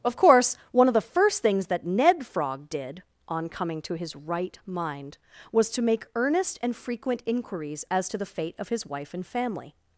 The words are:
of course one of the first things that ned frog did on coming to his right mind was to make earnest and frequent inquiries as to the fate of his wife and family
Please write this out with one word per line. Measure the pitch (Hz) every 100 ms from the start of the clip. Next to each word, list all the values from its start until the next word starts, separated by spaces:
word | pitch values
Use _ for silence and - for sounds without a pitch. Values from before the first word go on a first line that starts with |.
of | 240
course | - 370 254 247 - _
one | 247 254
of |
the | 220
first | - 349 415 -
things | 220 196 180
that | 175
ned | 170 196 302 370
frog | 254 180 139 135 147
did | 151 131 170 _ _ -
on | 165 165
coming | - 175 160
to | -
his | 165 165
right | 147 151 170 185 -
mind | - 180 165 143 139 - _ - -
was | 220 220
to | -
make | 233 226 -
earnest | 226 262 330 370 -
and | 240
frequent | 233 - 240 262 240
inquiries | - 240 233 180 147 147 -
as | 185 185
to | 202
the |
fate | 196 - 160 -
of | -
his | 233 -
wife | 143 147
and | 175 180
family | 240 247 170 131 _ _